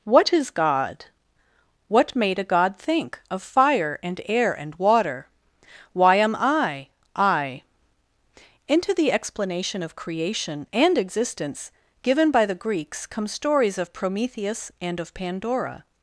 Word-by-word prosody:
"What 295 - +6
is 300 -7 +3
God?" 155 -5 0 0.8
"What 250 +8 +3
made 200 -5 +1
a - - -1
God 185 0 +2
think 320 - -3
of 185 +1 -6
fire 260 - +3
and 180 +1 -7
air 220 -1 +2
and 150 -2 -9
water?" 215 +4 +2 0.7
"Why 185 0 +7
am 215 +2 +3
I, 245 - +1 0.3
I?" 150 -9 +1 1.0
Into 350 +7 +2
the 325 -7 +2
explanation 195 -3 -3
of 165 - -10
creation 165 -3 -5
and 325 - +4
existence 185 - -4 0.3
given 305 +5 +4
by 230 -5 +5
the 195 - -3
Greeks 200 -6 -5
come 215 -2 -6
stories 280 -3 +1
of 175 -1 -5
Prometheus 215 +2 -4
and 175 -1 -5
of 165 - -10
Pandora. 190 +7 -5
200 Hz, 135 wpm, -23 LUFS, 175-245 Hz, 1.0 s, Why